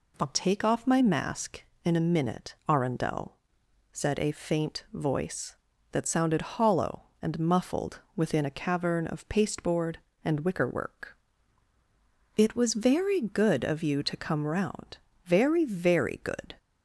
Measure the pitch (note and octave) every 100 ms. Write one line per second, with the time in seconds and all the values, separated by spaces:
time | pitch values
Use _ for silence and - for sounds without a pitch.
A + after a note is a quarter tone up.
0 | _ _ D3 - - G#3 A3 A#3 - C4
1 | A#3+ C#3+ - - - - _ _ E3+ E3+
2 | E3 E3+ B2 - - - - D3 B2 B2
3 | - - - _ _ _ _ _ _ -
4 | D3 C3+ D3+ - - D#3 D3+ - - -
5 | D3 B2+ - - - _ _ _ _ C#3
6 | - E3 E3 D#3 E3 - A3+ E3+ G2 -
7 | _ _ D#3+ D#3+ D#3+ F3+ - - - -
8 | _ - D#3+ D#3 C#3+ - - F3+ F3 E3+
9 | E3 D#3+ - G#3+ G#3+ - F3 E3+ E3 E3
10 | _ _ - D3+ E3+ F#3 B2 - - _
11 | - _ _ _ _ _ _ _ _ _
12 | _ _ _ - G#3+ A#3+ A#3+ A3 B3 D4+
13 | G4 G4 A3 - G#3+ C#3 - D#3 E3 C#3+
14 | - - - D3+ D3 E3+ F3 - - -
15 | _ _ - F3 C#4 E4+ D4 F#3 F3 E3+
16 | A2 G1+ - - - - _ _